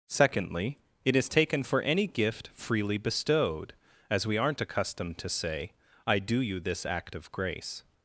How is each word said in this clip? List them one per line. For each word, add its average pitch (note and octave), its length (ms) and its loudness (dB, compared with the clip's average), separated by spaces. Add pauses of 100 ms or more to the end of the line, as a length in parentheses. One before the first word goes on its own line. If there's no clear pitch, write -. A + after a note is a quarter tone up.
Secondly, G2+ 720 2 (260)
it C3 100 4
is C3 140 4
taken D#3 340 4
for C3+ 180 2
any F#3 260 2
gift - 460 -2
freely G#2 440 0
bestowed, G#2 760 0 (360)
as G2+ 180 0
we G#2+ 100 0
aren't C#3 240 0
accustomed F2+ 580 -4
to F#2 100 -8
say: E2 440 -6 (340)
I G#2+ 140 4
do A2+ 200 0
you G2 200 -2
this F2 260 -4
act F2 300 -4
of - 160 -12
grace. - 500 -6 (220)